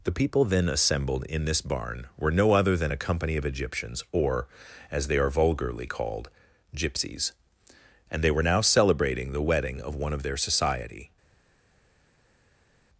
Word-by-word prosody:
The - - -1
people 140 0 +2
then 95 -3 +2
assembled 70 -4 +2
in 80 0 -4
this 80 0 +2
barn - - -6
were 75 0 0
no 100 +5 +5
other 100 -1 +5
than 80 -4 -1
a 70 - -3
company 80 -1 -2
of 75 -1 -3
Egyptians, 65 -3 -5
or, - - 0 0.4
as 70 0 -3
they 75 - +2
are 70 0 +3
vulgarly 70 -5 0
called, - - -6 0.4
gypsies, - - -2 0.8
and 80 +1 -5
they 80 - +5
were 80 +2 +1
now 85 +5 +3
celebrating 65 - +4
the 75 - -3
wedding 75 -4 0
of 75 - -8
one 75 +1 -4
of 70 -2 -5
their 70 -1 -4
society. - - -1
75 Hz, 155 wpm, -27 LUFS, 70-85 Hz, 0.8 s, no